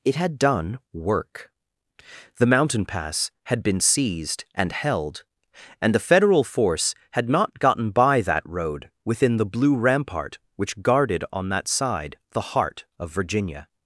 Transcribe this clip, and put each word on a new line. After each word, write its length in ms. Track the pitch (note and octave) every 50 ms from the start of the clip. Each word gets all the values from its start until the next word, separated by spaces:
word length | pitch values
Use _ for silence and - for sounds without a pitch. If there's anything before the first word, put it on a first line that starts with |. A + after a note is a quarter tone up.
| _
It 120 | C3 C3
had 240 | D3 F3+ F3+ D#3 B2+
done 400 | C#3 C#3 C3+ F#2 D#2+ F2+ A#2 C3 _ _ -
work. 580 | E2 D#2+ F#2 G#2+ E2+ - _ _ - - _ _ _ _ _ _ _ _ _ _ - _ - - - - _ _
The 80 | - A#2+
mountain 400 | A#2+ B2+ B2+ D3+ D3+ - A2 F#2+
pass 460 | - - F2+ D#2 D#2 - - - - _ _ _
had 160 | - C3 A#2
been 180 | F#2 G#2+ F#2+ F#2
seized 680 | - - - C#3+ C#3 A2 F2 E2 D#2 C#2+ - - - _ _
and 160 | - F#2+ E2+
held, 520 | - - - D3 C3 F2 D2+ D2+ - - _ _ _ _ _ _ _ - - - - _
and 120 | - A2 A2
the 60 | A#2
Federal 440 | - - E3+ F#3+ G#3 G3+ F#3+ D#3 A#2+
force 520 | - - - A2+ F#2 D#2+ D2+ - - - _ _ _
had 180 | - B2 A#2+ A#2
not 300 | C3+ E3+ G#3+ - _ -
gotten 320 | - C3 A#2 - A#2 G#2+
by 300 | G2 A#2+ B2 C#3 C#3 B2+
that 220 | G2 F2+ D#2+ D#2 -
road 440 | D2+ E2+ F2+ E2 D#2 D2 C#2+ - - _ _ _
within 320 | G#2 A#2 - C#3 B2 A#2
the 80 | A2 A2
blue 300 | G2 F#2+ A#2 C3+ C#3+ C#3+
rampart 640 | B2 A2 B2+ C3 C#3+ C#3+ - F#2 D#2+ C#2+ - - - _ _ _
which 260 | - G2 - - G#2
guarded 420 | F#2 B2 B2 C#3 C#3+ A#2 F#2 D#2+ - -
on 180 | - F#2+ F#2 F#2+
that 180 | G2 F#2 -
side 500 | - - - C#3 B2+ G#2+ E2 D2+ D2 - _ _ _
the 100 | - A#2 - - -
heart 320 | C3+ G2 D2 - - - _ _ _
of 120 | F2 E2
Virginia. 560 | D#2 G2 F#2+ E2 G#2 G#2+ G2+ F2+ C#2+ D2 D2 _ _ _ _